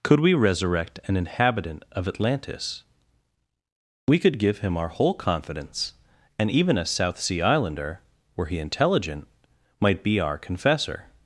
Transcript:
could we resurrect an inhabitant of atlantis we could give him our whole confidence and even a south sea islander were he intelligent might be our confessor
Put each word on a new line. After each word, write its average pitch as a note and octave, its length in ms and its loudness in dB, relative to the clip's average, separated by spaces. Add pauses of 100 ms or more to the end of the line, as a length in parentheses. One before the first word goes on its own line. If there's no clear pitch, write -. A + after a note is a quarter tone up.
could D3 160 8
we F3 140 4
resurrect F2+ 720 0
an G2 100 0
inhabitant F2+ 760 -2
of F2 160 -4
atlantis - 760 -4 (1200)
we D3 120 6
could D3 200 2
give G#2 180 2
him F#2 180 -2
our E2+ 140 -4
whole F3+ 240 0
confidence D#2 800 -6 (440)
and G#2+ 140 0
even E3+ 260 2
a E2+ 80 -2
south F2+ 320 -2
sea F2 240 -4
islander E2+ 600 -2 (340)
were F2+ 120 -4
he E2 120 -4
intelligent E2 680 0 (540)
might G2+ 240 4
be G#2 160 2
our D2 180 -2
confessor - 680 -2 (200)